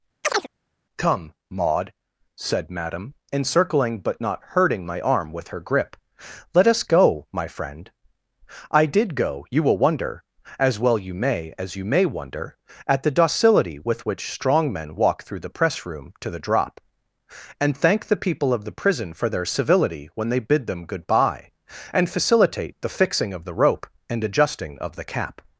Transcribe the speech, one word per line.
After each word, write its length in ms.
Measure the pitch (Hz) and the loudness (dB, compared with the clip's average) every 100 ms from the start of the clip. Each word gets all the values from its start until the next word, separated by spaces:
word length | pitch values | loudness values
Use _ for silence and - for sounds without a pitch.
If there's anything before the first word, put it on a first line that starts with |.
| _ _ - 415 - _ _ _ _ - | _ _ -2 -2 -4 _ _ _ _ -2
'Come, 380 | 170 120 76 _ _ | 0 0 -6 _ _
Maud,' 420 | 95 82 80 98 _ _ _ _ - | -2 0 0 -2 _ _ _ _ -12
said 340 | - 98 82 | -4 -4 -2
Madame, 460 | 87 82 85 110 - _ | -6 -6 -6 -10 -16 _
encircling 680 | 139 131 170 175 147 120 113 | -4 2 2 2 2 0 0
but 200 | 113 - | -4 -2
not 240 | 110 - | -4 -4
hurting 400 | - 180 180 104 | -2 2 2 0
my 160 | 87 87 | -4 -4
arm 320 | 127 120 78 | 0 0 -2
with 160 | 82 - | -10 -10
her 120 | 90 | -12
grip; 360 | 85 135 - - _ _ - - - | -2 -2 -2 -10 _ _ -20 -20 2
'let 140 | 170 208 | 4 4
us 160 | 226 | 2
go, 440 | - 165 170 76 - | 2 6 6 4 -6
my 160 | 92 82 | -6 -6
friend.' 420 | - 73 73 98 _ _ _ _ _ - - - | -6 -8 -8 -16 _ _ _ _ _ -20 -20 0
I 140 | 151 | 2
did 300 | 156 196 220 131 | 4 2 0 0
go, 300 | 85 71 - | -2 -2 -2
you 120 | 131 | 0
will 160 | 147 95 | 2 4
wonder, 440 | 139 151 73 55 _ _ - - | 2 2 -4 -8 _ _ -20 0
as 200 | 135 104 | 0 2
well 200 | 123 113 | 2 2
you 160 | 92 | -2
may 400 | 90 127 98 80 - | -2 -2 -2 -6 -8
as 200 | 95 95 | -8 -6
you 100 | 95 | 0
may 180 | 147 | 0
wonder 540 | 185 85 69 76 - _ _ - - | 0 -2 -8 -8 -8 _ _ -10 -2
at 180 | 139 | 0
the 60 | 151 | 2
docility 680 | 139 165 - 226 202 101 73 | 2 2 4 4 4 2 -4
with 260 | 110 113 | -2 -2
which 260 | - 98 - | -2 -4 -8
strong 400 | - 131 151 156 | -4 2 2 2
men 260 | 90 76 98 | -4 -8 2
walk 260 | 104 76 | 2 2
through 180 | - 95 | -8 -10
the 160 | - - | -10 0
press 300 | 165 - 90 | 0 0 -8
room 260 | 76 69 - | -10 -12 -10
to 100 | 110 | -8
the 100 | 85 | -6
drop, 420 | 101 107 64 - _ _ _ _ _ - - - | 0 0 0 -8 _ _ _ _ _ -20 -20 -2
and 160 | 147 | -2
thank 340 | 139 165 214 - | 2 2 2 0
the 140 | 180 | -2
people 300 | 185 156 135 | 0 0 0
of 140 | 120 104 | 0 -2
the 120 | - | -2
prison 360 | 196 147 92 | -2 0 -6
for 160 | 85 113 | -4 -2
their 160 | 101 87 | -2 -2
civility 640 | - 123 185 117 78 76 | -2 2 2 2 -2 -10
when 140 | - 113 | -4 -2
they 120 | 123 | -2
bid 260 | 110 147 104 | 2 0 0
them 180 | 90 | -6
good 220 | 85 92 - | -6 -8 0
bye, 460 | 113 131 73 - _ _ - - | 2 2 -2 -14 _ _ -20 -4
and 160 | - 175 | -2 0
facilitate 680 | 175 - 233 196 - 85 - | -2 2 4 4 2 -8 -6
the 100 | 117 | -8
fixing 400 | - 185 - 107 | 0 0 0 -4
of 140 | 90 90 | -4 -8
the 80 | |
rope 320 | 87 139 90 - _ _ | 2 2 2 -8 _ _
and 120 | 117 | -4
adjusting 560 | 104 98 147 - 80 69 | 0 2 2 2 -10 -6
of 160 | 82 87 | -8 -8
the 100 | 80 | -8
cap. 340 | 127 80 - _ | -6 -6 -8 _